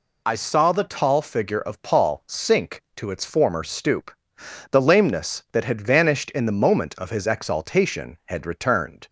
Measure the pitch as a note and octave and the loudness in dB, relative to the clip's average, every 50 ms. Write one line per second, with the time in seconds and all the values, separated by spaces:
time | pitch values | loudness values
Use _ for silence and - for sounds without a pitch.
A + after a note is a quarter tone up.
0 | _ _ _ _ _ A#2 A#2 A2 - - - D#3 D#3 F3 F3 F#3+ G3+ - - - | _ _ _ _ _ -4 -4 -4 -6 0 2 2 4 4 2 0 -2 -4 -4 0
1 | D#3 C3+ C#3 D3+ D3+ - - A#2+ G#2+ F#2+ G#2 G#2+ - - - _ - - E3+ C#3+ | 2 2 2 2 0 -2 -4 -4 -4 -2 -4 -4 -4 -6 -12 _ -4 2 2 4
2 | G2 D#2 D2 - _ - - - - - A3+ E3+ F#2 - - - _ _ _ - | 4 2 -2 -6 _ -12 -12 -8 0 2 2 2 2 -6 -14 -18 _ _ _ -10
3 | - G2+ F#2 - - - - D#3+ D3 A2 E2+ D#2+ E2+ - - - - D3+ A#2+ F2 | -8 -8 -6 -8 -10 -4 2 2 2 2 2 -4 -6 -8 -10 -4 -2 -2 -2 -2
4 | - - - _ _ _ _ _ - - - - - _ - C3+ C3 C#3+ F3+ G#3 | -4 -12 -20 _ _ _ _ _ -20 -18 -18 -18 -10 _ 2 4 6 6 6 6
5 | G#3 D3+ G2 D#2+ - - - - _ _ - A2+ G#2+ A2+ A#2 G#2+ G2+ A2 C3 D#3 | 6 4 0 -2 -4 -8 -10 -12 _ _ -2 -2 0 0 -6 -4 0 2 4 4
6 | E3+ D#3+ C#3+ C3+ - - - C#3+ A#2+ A2+ G#2 G2+ A2+ E3 G#3+ C#3 E2+ - - - | 4 4 2 0 -4 -6 -4 -2 -2 -2 0 2 2 2 2 2 0 -4 -8 -10
7 | F#2 F2 A#2 G#2 F#2 G#2+ A2+ - - - F2+ D#2 - - - F#3 G3+ - - - | -10 -6 -6 -4 -2 -2 -2 -2 -4 -4 -4 -4 -4 -2 0 0 0 0 -4 -8
8 | C2 B1 D#2+ _ _ - F#2 E2 - E2+ E2+ _ - B2+ A#2+ F#2+ D#2+ B1 - - | -10 -12 -14 _ _ -8 -8 -6 -6 -8 -8 _ 0 0 0 0 0 -6 -12 -20
9 | - _ | -20 _